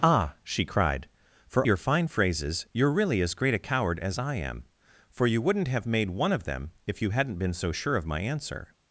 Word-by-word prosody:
"Ah," 150 - +5
she - - -1
cried, - - +1 0.4
"for 130 +1 +2
your 105 -6 +4
fine 165 - +2
phrases 85 - 0
you're 140 +5 +3
really 180 - +2
as 85 -1 +1
great 135 +7 +2
a - - +2
coward 120 -11 0
as 95 +4 -3
I 140 +3 -2
am, 65 - -6 0.4
for 125 - +1
you 115 0 +2
wouldn't 195 - +2
have 125 -4 -1
made 110 -4 +1
one 90 - 0
of - - 0
them 70 +5 -6
if 105 - -5
you 105 - +1
hadn't 120 -3 0
been 90 -1 -1
so 85 -1 -2
sure - - -1
of 80 - -1
my 75 0 -3
answer." 145 +9 -5
110 Hz, 220 wpm, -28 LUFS, 85-135 Hz, 0.4 s, Ah